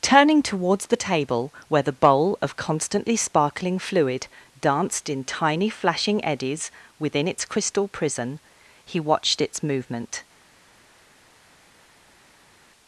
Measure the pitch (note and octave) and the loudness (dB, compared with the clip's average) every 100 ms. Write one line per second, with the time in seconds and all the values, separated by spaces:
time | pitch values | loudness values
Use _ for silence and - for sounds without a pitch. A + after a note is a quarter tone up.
0 | - C#4 D4 D#4 - G3 F3+ F#3+ - A#3 | 8 8 8 4 2 -2 0 0 0 -2
1 | - E3+ C#3 A#2+ C3+ - - D3+ C#3 C3+ | 0 -2 0 -2 -4 -10 0 0 0 4
2 | D3+ C3+ E3+ - D3 - - D#3 - - | 6 6 2 0 -6 -6 -4 -4 -2 -4
3 | - A3+ - E3 D3 - F#3 F#3 - F3+ | -2 -2 0 2 2 -2 -4 -4 -2 0
4 | C3+ B2+ - - - - D#3 C#3+ F#3+ - | 0 -2 -10 -18 -20 -4 0 0 -2 -4
5 | - C3+ C3 - D#3+ D#3+ G#3 - F3+ D#3+ | -6 -6 -6 -2 -2 0 -2 0 -2 0
6 | - G#3 - C#3 C3 D#3 - - - _ | -2 -2 -2 -4 -4 -6 -10 -14 -20 _
7 | D3+ C#3+ E3+ - - A3 - - G3 - | -2 0 -2 -4 -6 -4 -2 -4 -4 -4
8 | D3+ - A#2+ D3 _ _ - - - F3 | -4 -4 -6 -10 _ _ -20 -20 -8 -6
9 | D3+ D3+ - - D3+ - D#3 C3+ B2 A#2+ | 0 0 0 -2 -2 -4 -4 -4 -4 -10
10 | A2+ - - _ _ _ _ _ _ _ | -8 -12 -14 _ _ _ _ _ _ _
11 | _ _ _ _ _ _ _ _ _ _ | _ _ _ _ _ _ _ _ _ _
12 | _ _ _ _ _ _ _ _ | _ _ _ _ _ _ _ _